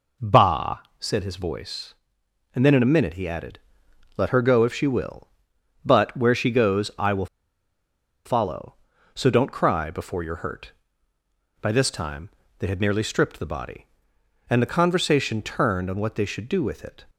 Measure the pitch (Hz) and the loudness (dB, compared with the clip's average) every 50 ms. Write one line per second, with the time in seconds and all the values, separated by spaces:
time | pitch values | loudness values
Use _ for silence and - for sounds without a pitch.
0 | _ _ _ _ 117 104 98 120 104 92 80 64 - - - - _ _ _ _ | _ _ _ _ 0 6 8 8 8 8 4 0 -2 -4 -6 -8 _ _ _ _
1 | - - - 107 92 101 92 - - 85 69 53 - - - - - - _ _ | -8 -4 -4 -4 -4 -6 -8 -6 -6 -6 -6 -8 -10 -12 -14 -14 -14 -18 _ _
2 | _ _ _ _ _ _ _ _ _ _ _ 127 123 143 143 131 120 123 156 165 | _ _ _ _ _ _ _ _ _ _ _ 2 4 4 6 6 4 4 4 2
3 | 117 82 80 92 92 82 85 80 73 62 - - _ _ _ _ _ _ _ _ | 2 0 -4 -6 -8 -6 -6 -8 -10 -12 -16 -20 _ _ _ _ _ _ _ _
4 | - _ _ - 98 - - 127 120 127 127 117 113 120 - - 151 143 127 101 | -20 _ _ -4 -2 0 0 2 4 4 4 4 4 2 0 -2 -2 -2 0 -2
5 | 69 - - - - _ _ _ _ _ _ _ _ _ _ _ _ - 135 107 | -4 -6 -12 -16 -20 _ _ _ _ _ _ _ _ _ _ _ _ 4 4 4
6 | 107 - - 135 120 120 123 - - 131 113 123 113 101 95 101 107 - - - | 4 2 -2 0 2 2 2 2 0 0 2 4 2 4 2 0 -2 -4 -6 -4
7 | 101 101 101 95 98 - _ _ _ _ _ _ _ _ _ _ _ _ _ _ | -2 -2 0 -2 -4 -6 _ _ _ _ _ _ _ _ _ _ _ _ _ _
8 | _ _ _ _ _ - 127 117 107 90 67 - - - _ _ _ _ _ _ | _ _ _ _ _ -2 -2 -2 0 -2 -6 -10 -12 -16 _ _ _ _ _ _
9 | _ _ _ - - 131 110 120 135 - - - - 151 98 82 78 80 - 87 | _ _ _ 0 0 4 4 4 2 0 -2 -2 0 0 0 0 -4 -6 -8 -10
10 | - - - 90 85 78 82 - - 73 - - - - _ _ _ _ _ _ | -10 -6 -8 -6 -6 -6 -8 -8 -8 -10 -10 -12 -16 -20 _ _ _ _ _ _
11 | _ _ _ _ _ _ _ _ _ _ _ _ - 107 107 123 131 - - - | _ _ _ _ _ _ _ _ _ _ _ _ -4 0 0 0 0 -2 -4 -6
12 | 85 76 71 76 87 - _ _ _ _ _ _ - 95 98 90 104 101 101 107 | -8 -8 -8 -12 -14 -16 _ _ _ _ _ _ -6 -6 -2 -2 0 0 0 0
13 | 104 - - - 156 - - - - 76 78 67 60 - - - _ _ _ _ | -2 -2 0 0 0 0 -2 -12 -10 -10 -8 -10 -10 -12 -14 -18 _ _ _ _
14 | _ _ _ _ _ _ _ _ _ - 120 120 120 - - 170 175 175 175 175 | _ _ _ _ _ _ _ _ _ 0 0 0 0 0 0 0 2 2 2 -2
15 | - - 156 139 - - 113 107 - - - - 151 117 95 90 90 92 92 104 | 0 2 2 2 2 -2 -6 -6 -6 -8 -2 0 0 0 0 -2 -4 -4 -4 -4
16 | 104 110 - - 104 - - - 101 123 - 190 139 95 78 - - - _ - | -4 -4 -2 -4 -4 -4 -4 -10 -6 -4 -4 -2 -2 -4 -6 -8 -12 -16 _ -18
17 | - _ _ | -20 _ _